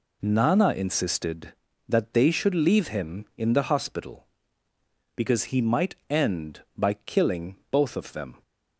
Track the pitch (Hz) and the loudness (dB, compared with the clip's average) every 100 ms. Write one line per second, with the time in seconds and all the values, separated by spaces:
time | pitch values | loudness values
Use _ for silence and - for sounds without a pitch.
0 | _ _ 104 107 131 196 190 92 95 - | _ _ 0 2 4 4 4 2 -4 -2
1 | 90 - 82 82 80 _ _ _ - 113 | -2 -2 -4 -6 -12 _ _ _ 0 0
2 | 110 117 139 165 202 180 156 214 165 110 | 2 2 2 2 0 2 2 2 0 -4
3 | 80 92 - - 113 127 135 143 - - | -4 -8 -12 -4 2 2 2 -2 -2 -8
4 | 131 110 _ _ _ _ _ _ _ _ | -8 -16 _ _ _ _ _ _ _ _
5 | _ - 113 120 - 127 113 120 185 - | _ -6 0 0 0 0 2 0 -2 -6
6 | _ 151 131 87 78 - _ - 101 104 | _ 0 0 -2 -6 -12 _ -2 -2 -2
7 | - - 151 87 87 95 _ 139 139 - | -2 0 0 0 -6 -12 _ 0 0 -4
8 | - 76 69 62 _ _ _ | -8 -10 -10 -14 _ _ _